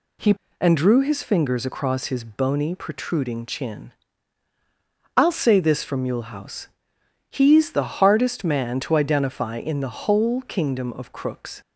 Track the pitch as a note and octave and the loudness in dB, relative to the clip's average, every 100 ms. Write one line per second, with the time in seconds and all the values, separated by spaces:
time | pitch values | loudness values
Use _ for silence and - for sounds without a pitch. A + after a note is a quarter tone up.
0 | _ _ A3 G3+ _ _ F3 D#3 E3 B3 | _ _ 0 0 _ _ 2 4 6 4
1 | C4+ C#4+ - F#3 C3+ B2 B2+ - C3+ C3 | 2 -2 0 0 2 0 -2 -4 -2 -2
2 | - B2+ A2+ - C3+ C#3+ D3+ F3+ - - | -4 -6 -6 -4 -2 0 -2 -4 -8 -10
3 | - E3 B2+ A#2 A#2 - B2 G#2 A#2+ _ | -4 -2 -2 -6 -8 -8 -6 -8 -14 _
4 | _ _ _ _ _ _ _ _ _ _ | _ _ _ _ _ _ _ _ _ _
5 | _ - E4 - A#3+ G3+ D#3+ D3 - C3 | _ 0 2 2 2 4 4 -2 -2 -4
6 | B2+ A#2+ A2+ G#2 - - - _ _ _ | -2 -4 -6 -14 -14 -16 -18 _ _ _
7 | _ _ _ - C#4 D#4 D4+ D3+ B2+ - | _ _ _ 2 6 6 4 -2 -4 4
8 | G3 G#3+ B3 - E3+ C#3+ A#2+ B2+ - D#3 | 4 6 2 -2 -2 0 0 -4 0 0
9 | D3 D3 C#3 - A2 A#2 - C#3+ C3 - | 2 0 0 -2 -6 -4 -4 -4 -4 -4
10 | - G#3 A#3 B3 - - D3+ C3 B2 - | 0 2 2 -2 -4 -2 -2 -2 -6 -8
11 | B2+ - A#2+ - - - _ | -12 -8 -8 -8 -16 -18 _